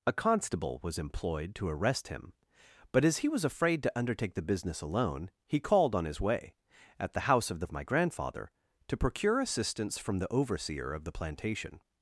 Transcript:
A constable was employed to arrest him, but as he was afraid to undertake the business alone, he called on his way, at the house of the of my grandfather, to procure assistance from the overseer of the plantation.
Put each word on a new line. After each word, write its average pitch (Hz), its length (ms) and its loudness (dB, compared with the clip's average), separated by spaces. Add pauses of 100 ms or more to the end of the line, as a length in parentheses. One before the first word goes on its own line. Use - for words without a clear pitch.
A 123 60 2
constable 85 680 0
was 85 160 -4
employed 80 580 -2
to 95 140 -2
arrest 90 380 0
him, 78 260 -10 (580)
but 131 140 6
as 160 140 4
he 294 100 0
was 254 160 0
afraid 165 380 2
to - 160 0
undertake 120 340 0
the - 80 -2
business 87 400 0
alone, 85 480 0 (160)
he 151 140 0
called 165 340 4
on 90 120 2
his 76 140 -4
way, 101 360 0 (440)
at 95 140 -4
the 95 140 -2
house 127 240 4
of 85 80 -4
the 85 80 -2
of 87 100 -4
my 73 120 -6
grandfather, - 680 -2 (360)
to - 100 -2
procure 208 420 2
assistance 113 600 -2
from 101 180 -2
the 92 160 -2
overseer 82 580 -2
of 78 140 -6
the 85 60 -6
plantation. 82 720 -6 (180)